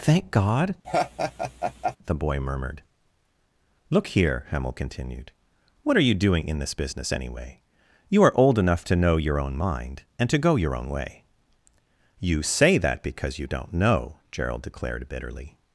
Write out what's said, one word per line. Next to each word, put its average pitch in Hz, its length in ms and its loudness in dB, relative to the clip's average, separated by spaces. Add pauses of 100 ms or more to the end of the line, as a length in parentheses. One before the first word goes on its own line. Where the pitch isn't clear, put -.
"Thank 170 300 2
God!" 123 420 2 (1300)
the 90 80 0
boy 71 240 -4
murmured. 67 420 -6 (1080)
"Look 190 160 2
here," 76 420 0
Hamel 65 240 -4
continued, 65 580 -10 (520)
"what 294 120 0
are 165 120 6
you 113 80 4
doing 87 320 2
in 78 100 -2
this 69 160 -4
business, 67 380 -6
anyway? 64 480 -8 (500)
You 202 140 6
are 147 120 6
old 127 220 6
enough 90 280 4
to 92 100 2
know 87 220 4
your 73 220 0
own 67 160 -4
mind 67 460 -6 (160)
and 120 140 0
to 151 80 2
go 165 160 4
your 78 200 0
own 60 140 -8
way." - 360 -8 (920)
"You 82 240 0
say 160 380 2
that - 240 -2
because 67 340 -6
you 76 80 -8
don't 67 260 -10
know," 85 500 0 (100)
Gerald 60 320 -6
declared 60 460 -8
bitterly. 60 500 -12 (160)